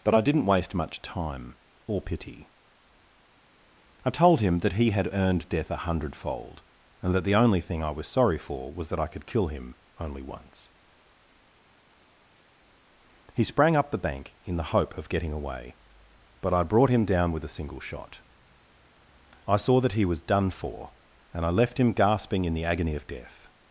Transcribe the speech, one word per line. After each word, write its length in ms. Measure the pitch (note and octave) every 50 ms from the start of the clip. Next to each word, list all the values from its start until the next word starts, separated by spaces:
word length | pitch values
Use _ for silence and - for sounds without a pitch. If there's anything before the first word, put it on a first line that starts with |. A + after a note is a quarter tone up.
| _
But 120 | G#2+ G#2+
I 60 | A2
didn't 260 | G#2 C3+ D3 D#3 G#2+
waste 260 | G2 G2 F#2 E2 - -
much 280 | F2+ D#2 - - -
time 540 | - - - F#2+ E2 D#2 C#2 C2 A#1+ B1 - _ _ _ _ _ _
or 160 | - G#2+ F#2
pity. 480 | - - F#2 - - C3 A#2+ - - _ _ _ _ _ _ _ _ _ _ _ _ _ _ _ _ _ _ _ _ _ _ _ _ _ _ _ _ _ _ _ -
I 60 | B2+
told 320 | - - E3 F3+ E3+ A#2+
him 180 | A2 F#2 E2+ F2
that 140 | F#2+ G2+ F2
he 160 | G#2 A#2 A2+
had 240 | G2 G#2 F#2 F2 -
earned 360 | G2+ F#2+ F#2+ F#2 F2 - -
death 200 | - D#2+ D2+ -
a 160 | E2+ D#2 -
hundredfold, 800 | F2 E2 D#2+ D2+ C#2+ C2+ - - D2+ C2 A#1 A#1 - - - - _ _ _ _ _ _ _ -
and 100 | F2+ F2+
that 100 | F#2 E2+
the 120 | G2 G2+
only 260 | G#2+ A#2+ A#2 G2+ F2
thing 220 | D#2+ - F#2 D#2+ D#2+
I 80 | D2+
was 160 | D2 D2+ D2+
sorry 320 | - - C3 B2+ G#2 E2 D2
for 340 | - - D2 C2 B1+ C2+ D2+
was 160 | F2 D#2+ -
that 100 | F2+ D#2
I 80 | D#2
could 200 | - - - -
kill 200 | - - A#2 G2
him 280 | D#2 D2 C2+ B1+ B1 B1 _ _ _ _ -
only 240 | E2 D2+ C#2 C#2 C2+
once. 480 | C#2 - - - - _ - - - _ _ _ _ _ _ _ _ _ _ _ _ _ _ _ _ _ _ _ _ _ _ _ _ _ _ _ _ _ _ _ _ _ _ _ _ _ _ _ _ _ _ _ _ _ _ _ _ _ _ _ - _
He 80 | - A2+
sprang 320 | - - - D3 E3 E3
up 160 | D3 C#3+ -
the 60 | -
bank 380 | G2+ - E2 C#2 C#2 C2+ - _ _ _
in 120 | - F2+
the 160 | E2 D2+ -
hope 260 | - G#2 D#2+ - -
of 120 | - - -
getting 220 | F2+ E2 - D#2
away, 440 | D2+ D2+ D2 C#2 C2 A#1+ A#1+ B1 - _ _ _ _ - - _ _ _ _ _ _ _
but 120 | - F#2 F2+
I 100 | F2+ F2
brought 260 | D#2+ G#2+ A2+ C3+ B2+
him 160 | B2+ A#2 G#2+
down 260 | F#2+ F#2+ F2 F2 E2+
with 120 | E2 D#2 D2
a 120 | D#2 -
single 240 | - D2+ C#2+ C2+ C2
shot. 420 | - - - - - - - - _ _ _ _ _ _ _ _ _ _ _ _ _ _ _ _ _ _ _ _ _ _ - _ _
I 100 | - G2+
saw 220 | G2+ - - B2+ B2+
that 120 | B2 B2+ F#2+
he 120 | A2+ G2+
was 160 | F2 E2+ D#2+
done 280 | - - G2+ G2+ G2 F#2+
for 420 | - - - C#2 G#1+ - - - - _ _ _ _ _ _ _ -
and 120 | F2 E2
I 20 | E2
left 300 | E2+ G#2 A#2+ A#2+ - -
him 140 | B2+ A#2+ G2+
gasping 520 | - G2+ G2+ G#2+ G2+ - - G2+ F#2+ F2+
in 80 | E2+ D#2+
the 100 | D#2+ E2
agony 320 | E2+ F2 E2+ E2+ D#2+ D2+
of 140 | C#2+ -
death. 400 | - C#2 B1 A#1+ - - - - - _ _ _ _